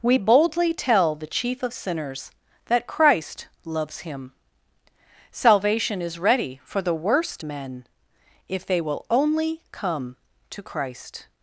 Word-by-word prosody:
We 245 +2 +5
boldly 320 - +4
tell 195 - +3
the 155 0 -10
chief 250 +9 -3
of 245 -1 -2
sinners 150 - -6 0.4
that 240 +1 +2
Christ 295 - +3 0.2
loves 160 -1 -5
him. 135 -5 -10 1.0
Salvation 210 -3 +3
is 170 0 -6
ready 190 - +2
for 195 - -4
the 175 -2 0
worst 210 - 0
men, 135 -4 -8 0.6
if 190 -1 -5
they 185 -2 +1
will 150 -3 -4
only 315 +5 +1
come 150 - -5 0.4
to 200 - -10
Christ. 130 -8 -8
185 Hz, 130 wpm, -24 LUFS, 155-245 Hz, 1.0 s, We